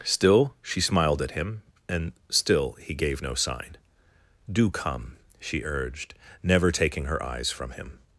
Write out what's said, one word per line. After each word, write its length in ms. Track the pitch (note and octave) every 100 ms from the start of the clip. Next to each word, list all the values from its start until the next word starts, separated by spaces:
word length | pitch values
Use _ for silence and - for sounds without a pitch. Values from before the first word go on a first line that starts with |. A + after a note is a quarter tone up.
Still 520 | - - F#2+ G#2+ C#3 -
she 200 | - F#2
smiled 400 | - F#2+ D#2 C#2+
at 100 | C2
him, 320 | - F#2 A2 _ _ -
and 260 | F2 E2 - _
still 440 | - - D#2+ C2
he 200 | - -
gave 300 | D2 D2+ C#2
no 120 | C#2
sign. 440 | - - B1 - - _ _ _ _ _ _ -
"Do 180 | G2+ G#2+
come!" 480 | - - B1 A#1+ - _ _
she 240 | - D2+
urged, 500 | D#2 C#2+ B1+ C2 - - - -
never 300 | F#2 F2+ F2+
taking 340 | - D#2 D2+ C#2
her 160 | D#2+
eyes 260 | B1+ A#1+ B1
from 220 | - C2
him. 280 | - - C2 _